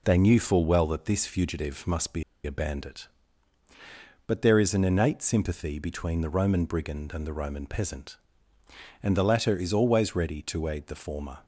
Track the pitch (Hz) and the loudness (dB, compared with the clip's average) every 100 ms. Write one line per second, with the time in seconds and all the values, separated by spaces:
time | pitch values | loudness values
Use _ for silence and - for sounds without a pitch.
0 | - 90 98 117 - 92 82 87 80 78 | 4 6 6 6 4 2 4 4 4 -2
1 | - 104 - - 87 71 73 69 - 82 | -2 -2 -2 -2 -2 -2 -8 -6 -4 -4
2 | - 82 - _ 73 71 76 71 - - | -4 -6 -10 _ -10 -4 -4 -4 -10 -16
3 | - _ _ _ _ _ _ - - - | -20 _ _ _ _ _ _ -20 -20 -20
4 | - _ - 107 117 110 101 98 95 92 | -20 _ -6 2 6 6 4 2 2 4
5 | 123 - - 110 92 85 78 76 80 - | 2 0 0 0 0 -4 -6 -6 -8 -6
6 | 85 82 80 90 98 95 82 82 78 76 | -4 -2 0 0 2 2 0 -4 -4 -8
7 | 73 80 78 76 73 71 71 - 101 67 | -8 -8 -8 -6 -8 -8 -6 -6 -6 -8
8 | 71 - _ _ _ _ _ - - - | -16 -20 _ _ _ _ _ -20 -20 -6
9 | 104 95 98 113 - 92 90 104 120 113 | 0 2 4 2 2 -2 0 0 2 2
10 | 107 92 82 76 - 82 78 76 71 78 | 2 -2 -4 -4 -6 -4 -4 -6 -10 -12
11 | - 73 71 64 | -8 -8 -10 -14